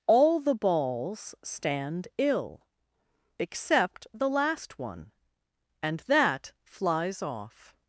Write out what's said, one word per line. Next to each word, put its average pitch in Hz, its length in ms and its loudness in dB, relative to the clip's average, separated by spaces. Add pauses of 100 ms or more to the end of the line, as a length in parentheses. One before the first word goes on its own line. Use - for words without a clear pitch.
All 302 320 6
the 285 160 2
balls 160 880 0
stand 147 640 -4 (100)
ill, 196 500 -2 (720)
except - 760 -2
the 269 160 -2
last 285 480 -2
one, 95 340 -10 (680)
and 156 260 -4
that 262 460 0 (100)
flies 175 580 -2
off. 113 540 -10 (120)